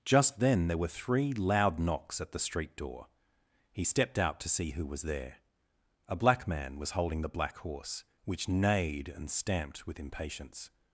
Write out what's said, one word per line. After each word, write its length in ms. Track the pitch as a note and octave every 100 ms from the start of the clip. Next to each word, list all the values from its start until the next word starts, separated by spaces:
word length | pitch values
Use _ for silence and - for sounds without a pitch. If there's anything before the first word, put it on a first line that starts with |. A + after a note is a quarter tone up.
Just 340 | - C3+ - -
then 280 | B2+ A2 E2+
there 100 | E2
were 100 | E2+
three 460 | - - B2+ C#3+
loud 460 | B2 F#2 G#2 G2+ E2
knocks 400 | E2+ D2 - -
at 120 | -
the 80 | -
street 360 | - F2 D#2
door. 320 | - C#2+ B1 A1 _ _ _ _ _ _
He 120 | -
stepped 360 | E2+ - B2 -
out 220 | E2+ -
to 100 | F2
see 220 | - E2
who 140 | D2 D2
was 180 | C#2+
there. 340 | D#2+ D2 C2 - _ _ _ _ _ _ -
A 80 | F2
black 320 | A#2 B2 -
man 300 | D#2 C2+ C#2+
was 140 | D2
holding 300 | F#2+ E2+ D#2
the 80 | D#2
black 280 | F2 D2+ -
horse, 460 | F2 C#2 - - - _ -
which 220 | F2 -
neighed 600 | F#2 G2+ G#2 E2 C#2+ C#2
and 200 | D2 D2
stamped 560 | - - F2+ C#2+ - -
with 140 | D#2
impatience. 720 | C#2+ - D#2 - C#2 - - _ _